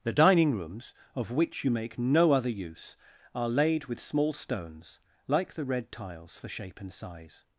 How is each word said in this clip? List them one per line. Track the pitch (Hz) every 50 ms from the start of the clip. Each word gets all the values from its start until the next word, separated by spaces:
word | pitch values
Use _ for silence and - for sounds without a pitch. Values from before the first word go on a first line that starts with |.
| _
The | 117
dining | 107 139 156 185 190 170 165 151 120
rooms, | 98 85 78 92 113 - - _ _ - _ _
of | 131 113 95
which | 120 139 170 - - - -
you | 127
make | 117 113 113 113 -
no | - 120 127 139 160 175 165
other | 143 135 117 123
use, | 113 101 92 82 82 - - - - _ _ - - _ - - _
are | 123 120 117
laid | 120 139 151 160 160 156 143
with | - 120 -
small | - - - 147 147 156
stones, | 147 - - - 131 98 85 82 80 80 82 - - _ _ _ _ _ _
like | - 139 165 185 - -
the | - 147
red | 127 131 123 110 _
tiles | - - 107 92 87 82 82 85 -
for | - -
shape | 113 - - 104 92 - -
and | 98 95
size. | - - - 90 85 82 82 80 - - _ _ _